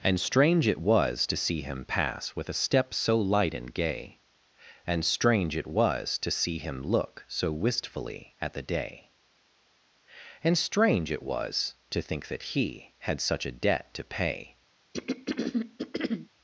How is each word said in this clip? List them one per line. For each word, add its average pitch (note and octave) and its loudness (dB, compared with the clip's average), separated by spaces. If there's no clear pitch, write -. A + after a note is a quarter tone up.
And F#2+ 4
strange D3+ 4
it F#2+ 2
was D#2+ 4
to - -2
see E2 -2
him C2+ -6
pass - -2
With D#2+ -4
a F2+ -4
step - 2
so A#2 2
light G2 2
and A#1+ -8
gay, C2+ -2
And E2+ 0
strange G2 2
it D#2+ -4
was E2 0
to E2 -2
see E2 -2
him C#2 -6
look F#2+ -2
So - -2
wistfully D2+ -4
at D2+ -4
the C#2 -6
day, C#2+ -6
And E3 4
strange C3 2
it - -2
was A#1+ -4
to F2 0
think D#2 -6
that - -8
he F2 -4
Had D2+ -2
such - -2
a C#2 -6
debt E2+ 0
to - -8
pay. - -4